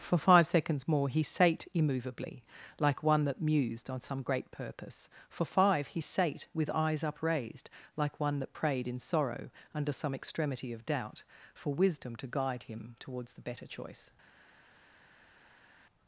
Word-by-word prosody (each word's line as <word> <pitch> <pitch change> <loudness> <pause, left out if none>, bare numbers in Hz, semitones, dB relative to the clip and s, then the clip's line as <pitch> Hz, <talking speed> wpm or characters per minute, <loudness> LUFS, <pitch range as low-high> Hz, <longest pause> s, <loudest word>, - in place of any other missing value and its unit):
For 175 - +2
five 175 0 +9
seconds 155 -5 +1
more 145 -3 +3
he 155 +4 +2
sate 170 +2 +3
immovably, 130 -5 -1 0.4
like 145 -1 +2
one 155 -1 +5
that 140 -2 -2
mused 140 -7 +1
on 130 -1 -5
some 135 +1 -5
great 130 0 -2
purpose. - - -10 0.2
For 170 - -2
five 190 -5 +4
he 165 - -4
sate 165 0 0
with 155 -2 0
eyes 155 -1 +1
upraised, 150 -5 -2 0.3
like 150 -1 -2
one 145 -1 +1
that 135 - -6
prayed 130 -5 -1
in 125 0 -6
sorrow, 140 -6 -1 0.2
under 145 -1 -1
some 140 0 -3
extremity 135 -3 -3
of 115 0 -11
doubt, - - -4 0.3
for 145 - -4
wisdom 150 -9 +1
to 135 - -8
guide 130 -2 -2
him 115 +1 -12
towards 125 -2 -8
the - - -18
better 120 0 -8
choice. - - -11
145 Hz, 155 wpm, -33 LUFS, 130-155 Hz, 0.4 s, five